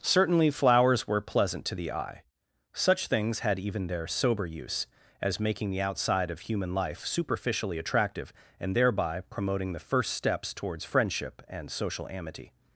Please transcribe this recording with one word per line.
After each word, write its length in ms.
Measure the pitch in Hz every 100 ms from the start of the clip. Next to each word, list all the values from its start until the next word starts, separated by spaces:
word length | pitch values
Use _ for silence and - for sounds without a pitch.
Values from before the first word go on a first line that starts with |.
Certainly, 500 | - 185 175 170 156
flowers 560 | - 131 123 127 123 -
were 140 | 104
pleasant 440 | - 120 95 85
to 100 | -
the 160 | 95 82
eye. 320 | 80 - - _ _ _ _ _
Such 340 | - - 180 -
things 320 | 117 107 113
had 200 | 110 95
even 280 | 98 98 90
their 200 | 87 80
sober 380 | - 127 107
use, 420 | 87 80 60 - - _ _ _
as 180 | 98 92
making 300 | 107 104 104
the 120 | 95
outside 500 | 98 95 - 95 87
of 100 | 82
human 320 | - 107 90
life 320 | 95 85 -
superficially 720 | - - 165 117 123 110 101 82
attractive, 560 | - 120 104 - 69 - - _
and 160 | 95
thereby 460 | 101 127 101 82 85 -
promoting 440 | - 98 98 95
the 60 | 82
first 340 | - 131 123
steps 400 | - 120 90 -
towards 320 | - 98 82
friendship 560 | - 135 107 - 67 - -
and 220 | 90 76
social 380 | - 101 - 78
amity. 420 | 92 80 80 62 _ _